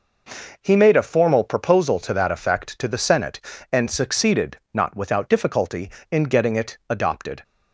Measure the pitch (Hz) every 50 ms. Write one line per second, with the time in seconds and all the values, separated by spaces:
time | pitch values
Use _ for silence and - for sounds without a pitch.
0 | _ _ _ _ _ - - - - - - _ _ - 196 202 208 214 185 135
1 | 113 - - 160 170 170 151 120 104 _ - 110 - - 180 190 175 139 107 87
2 | - - 104 95 95 87 85 - - - 90 101 - - - _ - 113 110 113
3 | - - 175 143 92 - - - - - - - - _ - 127 117 113 - -
4 | 131 - - - - 220 196 120 85 71 - - _ _ - 107 92 - - 98
5 | 98 - 107 101 98 _ 113 110 - 156 - 120 95 - - 87 95 98 - -
6 | - _ 170 156 156 135 123 120 113 117 110 110 110 - - _ _ _ - 101
7 | 101 85 76 - - 73 71 - - _ _ _ _ _